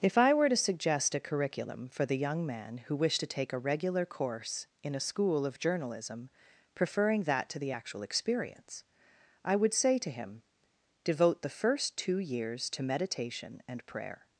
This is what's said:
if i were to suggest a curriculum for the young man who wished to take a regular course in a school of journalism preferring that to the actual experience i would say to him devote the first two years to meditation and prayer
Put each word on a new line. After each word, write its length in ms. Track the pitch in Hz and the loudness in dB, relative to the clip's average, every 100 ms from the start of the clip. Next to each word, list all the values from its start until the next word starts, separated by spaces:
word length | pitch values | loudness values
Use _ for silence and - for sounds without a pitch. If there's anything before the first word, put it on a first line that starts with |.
if 160 | 196 233 | 6 6
i 160 | 254 | 6
were 160 | 294 294 | 6 6
to 60 | |
suggest 580 | 240 - 175 165 147 - | 4 2 0 2 2 2
a 60 | 143 | -2
curriculum 680 | - 147 143 - - - 127 | -2 0 0 -2 -8 -8 -10
for 160 | - 139 | -2 0
the 100 | 135 | 2
young 260 | 143 160 | 0 0
man 420 | 160 113 110 120 - | -2 -4 -8 -12 -4
who 80 | |
wished 260 | 143 160 - | 0 2 2
to 80 | 151 | -4
take 240 | - 135 | -4 -2
a 80 | 127 | -2
regular 460 | 135 151 185 180 | -2 0 0 -2
course 600 | 175 - 131 117 107 - - _ | -4 -2 -2 -2 -8 -10 -12 _
in 100 | 147 | -6
a 60 | 135 | -4
school 440 | - - 202 151 | -4 0 2 2
of 140 | 139 127 | 0 -2
journalism 720 | 160 180 127 110 113 113 127 _ - _ _ - | -2 -2 -4 -8 -10 -12 -12 _ -20 _ _ -2
preferring 480 | 180 - 208 220 | 0 2 2 2
that 260 | 151 131 - | 2 0 0
to 100 | 147 | -6
the 120 | 139 | -4
actual 320 | 120 - 101 | -6 -8 -10
experience 840 | 101 - - 240 - - - - _ _ _ _ _ _ - | -4 -2 0 -2 -4 -10 -18 -18 _ _ _ _ _ _ 2
i 100 | 202 | 4
would 180 | 214 | 4
say 240 | 214 262 262 | 4 4 4
to 100 | - | 0
him 320 | 117 104 113 _ _ _ _ _ _ - | -6 -10 -12 _ _ _ _ _ _ -2
devote 380 | 156 170 - | 6 4 4
the 60 | 143 | -6
first 460 | - 214 285 - - | 0 0 0 -2 -4
two 220 | - 185 | -2 -2
years 520 | 175 123 113 120 - | -2 -4 -4 -4 -6
to 120 | - | -4
meditation 760 | 135 139 185 - 120 - 98 - - | -2 0 -2 -4 -6 -6 -12 -14 -12
and 160 | 123 - | -12 -8
prayer 400 | 110 104 - _ | -10 -8 -12 _